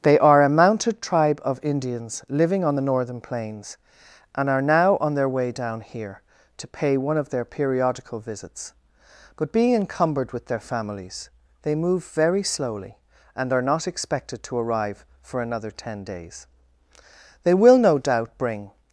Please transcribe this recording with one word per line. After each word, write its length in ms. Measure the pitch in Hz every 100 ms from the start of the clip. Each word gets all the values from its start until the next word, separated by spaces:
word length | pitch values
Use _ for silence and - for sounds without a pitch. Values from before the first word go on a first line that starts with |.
They 140 | 151 147
are 240 | 147 143
a 80 | 143
mounted 500 | 151 180 220 233 214
tribe 400 | - 170 151 147
of 140 | - 131
Indians, 640 | 147 143 127 120 113 - -
living 360 | 143 165 196
on 120 | 165
the 80 | 143
northern 380 | 135 127 123 123
plains, 580 | - 120 110 107 - - _ _ - - _
and 160 | - 139
are 120 | 135
now 360 | 139 160 185 202
on 160 | 151
their 120 | 143 135
way 240 | 131 123
down 300 | 120 117 113
here, 400 | - 117 104 95 _ _ _ -
to 120 | -
pay 280 | - 147 135
one 200 | 139 156
of 140 | 139
their 120 | 127
periodical 800 | 120 - 139 127 127 123 - 113
visits; 540 | 110 107 - - - _ _ _ _ - -
but, 160 | - 190
being 240 | 226 240
encumbered 560 | 240 190 - 165 139 120
with 140 | 120
their 160 | - 117
families, 680 | - 120 107 101 92 - - _ _ _
they 120 | 151
move 300 | 151 170 180
very 380 | - - 160 196
slowly, 540 | 190 - 131 104 95 - _ _ _
and 160 | - 131
are 100 | 127
not 280 | 131 156 180
expected 520 | - - 139 - 120
to 160 | - 123
arrive 480 | 117 113 104 98 _ _
for 200 | - 127
another 280 | 117 117 110
ten 360 | - 120 104
days. 420 | 98 90 85 - - _ _ _ _ - _ - - _
They 100 | 175
will 240 | 185 233 254
no 220 | 220 143
doubt 380 | 139 117 113 -
bring 340 | 123 107 101 _ _